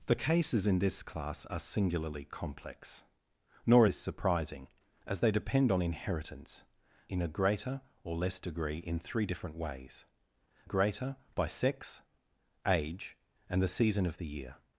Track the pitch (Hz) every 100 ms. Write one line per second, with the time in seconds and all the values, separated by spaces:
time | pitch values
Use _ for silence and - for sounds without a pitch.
0 | - 123 147 170 165 110 104 92 95 -
1 | - 82 73 76 - 85 - - 95 85
2 | 78 73 69 - 80 69 73 - - -
3 | _ _ _ _ _ _ - 120 107 -
4 | - - 95 87 78 67 67 _ _ _
5 | - 98 117 104 - 135 131 92 87 82
6 | - 82 76 69 69 - _ _ _ _
7 | - 92 85 78 95 107 127 135 _ _
8 | 87 82 92 - 90 80 76 80 85 85
9 | - 113 101 87 85 80 78 65 65 -
10 | - _ _ _ _ _ - 95 104 -
11 | 131 135 _ - 80 - 127 143 - -
12 | _ _ _ _ _ _ - 87 76 87
13 | - - _ _ _ 92 92 - 110 101
14 | 90 - 78 73 64 - _